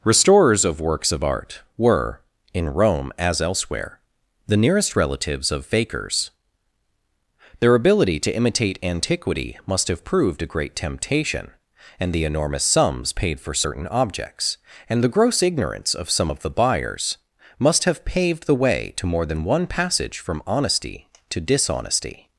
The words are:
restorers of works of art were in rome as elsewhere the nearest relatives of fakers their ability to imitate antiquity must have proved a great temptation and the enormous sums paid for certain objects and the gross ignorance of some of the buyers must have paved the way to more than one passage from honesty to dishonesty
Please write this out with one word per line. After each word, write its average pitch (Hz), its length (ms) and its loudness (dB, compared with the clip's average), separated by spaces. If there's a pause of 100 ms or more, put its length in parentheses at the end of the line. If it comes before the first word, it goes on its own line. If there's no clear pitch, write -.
restorers 113 600 6
of 80 160 0
works 80 300 -2
of 76 120 -2
art 67 380 -4 (160)
were 78 440 2 (340)
in 85 140 -2
rome 73 500 0
as 87 200 0
elsewhere 80 600 -6 (480)
the 104 100 4
nearest 170 380 2
relatives 69 560 -2
of 69 120 -4
fakers - 680 -4 (1300)
their 120 140 8
ability 123 460 4
to - 140 -2
imitate 110 480 0
antiquity 85 840 -4
must 95 220 -2
have 87 180 -4
proved 123 360 0
a 80 100 -6
great 73 220 -4
temptation 76 760 -4 (500)
and 90 140 -2
the 80 100 0
enormous 73 400 -2
sums 73 480 0
paid 78 300 -4
for - 240 -4
certain 73 240 -6
objects - 720 -4 (280)
and 117 160 0
the 123 120 0
gross 233 260 4
ignorance 110 540 -2
of - 160 -8
some 85 200 0
of 73 120 -6
the - 100 -4
buyers 73 680 -2 (400)
must 147 280 2
have 170 180 0
paved 175 440 -2
the 135 140 4
way 71 360 0
to 92 100 -4
more 85 180 0
than 80 200 -4
one 151 200 0
passage - 540 -4
from 78 260 -6
honesty - 640 -4 (220)
to - 100 -6
dishonesty - 1000 -4